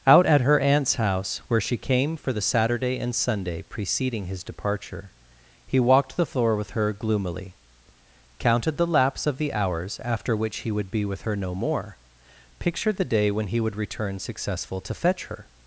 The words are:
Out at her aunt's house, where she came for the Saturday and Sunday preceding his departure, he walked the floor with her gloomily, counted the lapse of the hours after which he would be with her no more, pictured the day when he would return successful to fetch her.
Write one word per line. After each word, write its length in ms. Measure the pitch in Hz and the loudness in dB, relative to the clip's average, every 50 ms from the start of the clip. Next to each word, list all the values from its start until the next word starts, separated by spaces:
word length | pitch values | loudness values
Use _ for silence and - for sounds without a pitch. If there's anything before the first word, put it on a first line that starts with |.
| _ | _
Out 200 | 135 139 175 180 | 8 8 8 8
at 160 | 165 156 143 | 6 4 4
her 200 | 120 131 147 143 | 4 4 4 4
aunt's 340 | 139 139 139 147 143 - - | 4 4 2 2 2 0 0
house, 460 | - 113 101 95 92 95 - - - - - | 0 2 2 2 0 -2 -4 -8 -10 -4 0
where 100 | 117 113 | 0 0
she 180 | - - 127 | 2 0 -4
came 380 | 110 - - 131 123 135 151 165 | -4 0 0 0 2 2 0 -4
for 160 | 156 - 139 | -4 -4 -4
the 100 | 117 107 | -2 -2
Saturday 580 | - - - 117 110 113 120 113 127 123 127 120 | -2 0 2 2 2 2 0 0 0 -2 -2 -2
and 140 | 120 123 117 | -2 -2 -2
Sunday 500 | - - - 110 101 92 87 82 87 95 | -2 0 0 0 0 -2 -2 -4 -4 -6
preceding 640 | _ - - 101 - - - 131 131 120 107 95 | _ -6 -6 -4 -4 -2 -2 0 -2 -2 -2 -4
his 180 | 87 95 92 - | -4 -6 -6 -6
departure, 640 | - 85 - - 101 104 104 - - - 90 98 98 _ _ - - - - - - _ _ _ | -10 -10 -4 -2 -2 -2 -2 -4 -10 -10 -12 -12 -14 _ _ -20 -20 -20 -20 -20 -20 _ _ _
he 140 | - - 131 | 0 2 2
walked 360 | 120 120 131 135 135 - - | 6 6 6 4 4 0 0
the 100 | - 170 | -2 -2
floor 320 | - - 135 120 113 110 | 0 2 2 2 2 2
with 160 | 104 104 - | 0 -2 -2
her 200 | - 113 107 107 | 0 0 0 0
gloomily, 640 | 104 101 - 110 110 104 98 90 87 90 92 95 - _ _ _ _ _ _ - _ _ _ _ _ _ _ _ _ _ | 0 -2 0 0 2 2 0 -2 -4 -6 -8 -12 -16 _ _ _ _ _ _ -20 _ _ _ _ _ _ _ _ _ _
counted 400 | - 117 117 120 - 165 143 143 | 2 2 2 4 2 -2 0 0
the 80 | 170 | 0
lapse 400 | 170 170 143 127 135 - - - | 2 4 4 4 2 0 -2 -4
of 120 | 151 135 135 | -4 -2 -2
the 140 | 151 147 | -4 -2
hours 480 | - 107 101 92 87 82 87 101 - - - | 0 0 0 0 0 -2 -4 -6 -8 -8 -4
after 320 | 120 117 - - - 113 | -4 -4 -2 0 0 0
which 220 | 107 110 110 - - | 0 0 -2 -4 -4
he 120 | - 113 | -4 -2
would 220 | 104 107 104 95 | -2 -2 -2 -2
be 120 | - 107 104 | -2 -2 0
with 180 | 101 98 - | 0 -4 -4
her 140 | - 113 104 | -2 -2 -2
no 160 | 101 98 92 90 | -2 -2 -4 -2
more, 420 | 92 110 147 156 113 95 101 - _ _ _ _ _ _ - - - - _ - - | -2 -2 -2 -2 -2 -4 -8 -14 _ _ _ _ _ _ -20 -20 -20 -20 _ -14 -4
pictured 360 | - 175 165 - - 220 202 | -4 -2 -2 0 -2 -2 0
the 80 | - - | 0 -2
day 280 | 123 120 104 104 104 | 2 2 2 2 2
when 160 | 101 104 107 90 | 2 0 -2 -2
he 120 | 113 117 | 0 0
would 160 | 113 110 101 | 0 0 -2
return 440 | 107 107 - - - 110 98 98 95 | -2 -6 -6 -4 -6 -4 -4 -4 -6
successful 600 | - - 110 - - 104 95 85 - - 95 95 | -8 -8 -8 -6 -4 -4 -4 -4 -4 -6 -6 -8
to 140 | - - 110 | -6 -6 -6
fetch 320 | - - 175 190 - - | 0 0 0 0 0 -6
her. 220 | - - - - - _ _ _ | -12 -12 -14 -14 -20 _ _ _